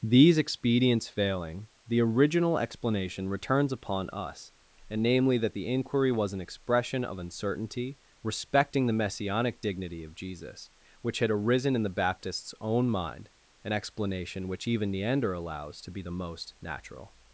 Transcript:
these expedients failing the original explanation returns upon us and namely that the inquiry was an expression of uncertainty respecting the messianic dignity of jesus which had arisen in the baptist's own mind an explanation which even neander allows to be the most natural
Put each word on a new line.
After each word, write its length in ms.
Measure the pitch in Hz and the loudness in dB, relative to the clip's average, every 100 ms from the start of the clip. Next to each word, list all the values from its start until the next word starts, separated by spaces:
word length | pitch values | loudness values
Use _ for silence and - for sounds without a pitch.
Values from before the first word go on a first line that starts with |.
these 360 | 110 123 160 156 | 6 10 10 8
expedients 680 | 151 - 120 120 127 117 - | 2 0 2 4 4 2 0
failing 600 | - 98 95 82 90 107 _ - | -2 0 0 -4 -10 -12 _ 0
the 140 | 117 | 2
original 560 | 117 113 147 170 170 165 | 4 4 4 4 2 2
explanation 720 | 117 - 120 104 92 - 95 | -2 -4 -2 0 -2 -4 -4
returns 420 | 98 - 135 143 | -4 0 2 2
upon 380 | 127 - 95 92 | -2 -4 -4 -4
us 420 | 101 80 - - _ _ _ - | -6 -8 -12 -20 _ _ _ -8
and 140 | 110 | -2
namely 340 | 117 127 131 123 | 2 4 4 2
that 160 | 110 | 0
the 180 | 101 87 | -2 -2
inquiry 400 | 131 131 139 135 | -2 0 0 2
was 220 | 117 104 | 2 0
an 80 | 95 | -4
expression 640 | 87 - - 120 120 131 | -8 -12 2 2 2 -4
of 140 | 123 92 | -4 -6
uncertainty 800 | 87 - 101 80 110 123 127 139 _ _ | -10 -6 -4 -4 -6 -6 -8 -10 _ _
respecting 640 | 110 - - 143 143 139 123 | -6 -6 0 2 2 2 2
the 60 | |
messianic 680 | 110 104 - 101 104 120 - | 2 0 -2 -2 0 0 -2
dignity 460 | 107 92 90 82 80 | -4 -4 -6 -8 -12
of 100 | 80 | -10
jesus 540 | 92 87 73 - - _ _ - | -10 -10 -12 -14 -20 _ _ -6
which 180 | 120 - | -6 0
had 100 | 113 | 2
arisen 460 | 104 107 127 139 127 | 2 4 2 4 2
in 80 | |
the 60 | 104 | 0
baptist's 640 | 92 92 92 95 - - - | 0 0 0 -6 -8 -12 -8
own 280 | 110 117 123 | 0 2 2
mind 380 | 101 82 67 107 _ _ _ | 0 -2 -8 -18 _ _ _
an 120 | 104 | -4
explanation 760 | 104 - - 101 92 87 95 92 | -4 -4 -6 -4 -4 -6 -6 -6
which 200 | 92 - | -6 -2
even 220 | 117 104 | 0 0
neander 440 | 95 104 139 113 | -2 0 0 0
allows 480 | 90 85 78 76 - | -4 -6 -8 -10 -12
to 100 | - | -12
be 100 | 92 | -10
the 80 | 87 | -6
most 440 | 90 87 82 - - | -6 -6 -8 -14 -14
natural 520 | 82 71 - 64 - - _ | -10 -10 -10 -18 -18 -20 _